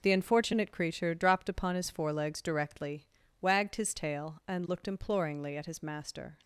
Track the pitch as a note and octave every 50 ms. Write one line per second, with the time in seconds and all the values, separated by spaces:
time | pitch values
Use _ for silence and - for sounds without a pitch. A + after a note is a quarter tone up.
0 | - G3 F#3+ F#3+ F#3 - A#3 A#3 A3 - A#3+ A3 G#3 - - - F3 E3 - -
1 | F3+ E3+ E3 E3 - F#3 F#3 F#3 - - F#3 - - F3+ F3+ F3+ F3 - - -
2 | D#3 D3+ D3+ D3+ D3+ D3+ D3 - - E3+ D#3+ D3 D3 - - - D3+ C#3+ D3 D3+
3 | _ _ _ _ _ _ _ _ - F#3 F#3+ G3 G#3 G3+ - - G#3+ - - -
4 | - D3+ D3 C#3+ D3+ D#3+ D#3 - _ - F#3 F3+ F3 E3+ F3+ F3 - G3+ G3 F#3
5 | - - G#3 G3 E3+ D3+ D3 D3 C#3+ C#3+ C#3+ D3 D3 E3+ D#3+ - - D#3 D3+ D3+
6 | C#3+ - - - - - D#3 _ _